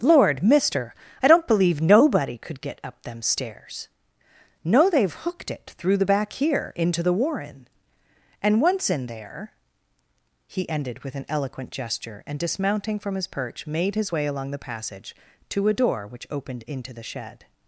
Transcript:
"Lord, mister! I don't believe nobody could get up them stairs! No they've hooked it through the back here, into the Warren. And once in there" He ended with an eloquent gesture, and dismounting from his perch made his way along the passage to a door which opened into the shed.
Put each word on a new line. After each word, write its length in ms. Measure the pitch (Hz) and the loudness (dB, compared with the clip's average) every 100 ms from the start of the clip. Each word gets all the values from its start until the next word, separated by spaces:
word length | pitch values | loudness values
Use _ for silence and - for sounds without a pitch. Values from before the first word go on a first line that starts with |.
"Lord, 380 | 247 320 185 131 | 6 6 6 4
mister! 540 | 190 285 - 143 117 - - - | 4 4 4 -4 -6 -14 -20 0
I 60 | 269 | 6
don't 180 | 339 | 6
believe 340 | - 208 185 147 | 6 4 4 2
nobody 560 | 160 208 294 196 135 | 6 8 8 4 -2
could 240 | 123 - 143 | -8 -12 -10
get 220 | 143 - | -10 -10
up 200 | 131 _ | -12 _
them 180 | 131 117 | -14 -8
stairs! 680 | - - 120 - - - - _ _ _ _ _ _ _ | -4 -4 -6 -10 -16 -16 -16 _ _ _ _ _ _ _
No 260 | 156 233 370 | 2 4 6
they've 240 | 339 190 | 4 0
hooked 380 | - 339 - - | -2 -8 -8 -10
it 220 | - - - | -10 -10 -4
through 200 | 175 196 | 0 2
the 100 | 185 | 2
back 260 | 196 214 | 2 0
here, 400 | - 302 285 - | -2 0 0 -4
into 280 | - 175 170 | -2 0 2
the 100 | 175 | 0
Warren. 540 | 180 294 254 139 135 123 _ _ _ _ _ _ _ | 2 0 -2 -8 -16 -20 _ _ _ _ _ _ _
And 220 | 208 214 | 0 4
once 260 | 320 381 - | 2 2 -2
in 160 | 151 | -2
there" 460 | 123 113 104 - 214 _ _ _ _ _ _ _ _ _ _ | -4 -10 -12 -12 -14 _ _ _ _ _ _ _ _ _ _
He 200 | - - | -6 -2
ended 360 | 151 131 113 | -4 -4 -6
with 100 | - | -8
an 140 | 139 - | -8 -4
eloquent 400 | 151 135 - 127 | -4 -4 -6 -10
gesture, 540 | - 117 - - 104 | -8 -6 -8 -8 -14
and 140 | - 147 | -10 -6
dismounting 580 | 170 - 196 208 220 214 | -4 -2 -2 -2 -4 -4
from 160 | 202 | -4
his 140 | 190 185 | -4 -6
perch 400 | - 123 - - | -6 -6 -8 -6
made 260 | 156 190 | -2 -2
his 180 | 208 202 | -2 -2
way 160 | 160 | -2
along 260 | 147 143 135 | -2 -4 -6
the 140 | 139 | -8
passage 520 | - 113 107 98 - - _ _ _ | -8 -10 -10 -12 -16 -20 _ _ _
to 180 | - 202 | 0 0
a 60 | |
door 340 | 214 240 117 101 | 2 0 0 -6
which 220 | 123 - | -14 -8
opened 320 | 143 - 123 - | -8 -6 -10 -6
into 240 | 135 123 | -8 -8
the 100 | 117 | -12
shed. 440 | 110 135 110 113 - _ | -12 -10 -12 -14 -20 _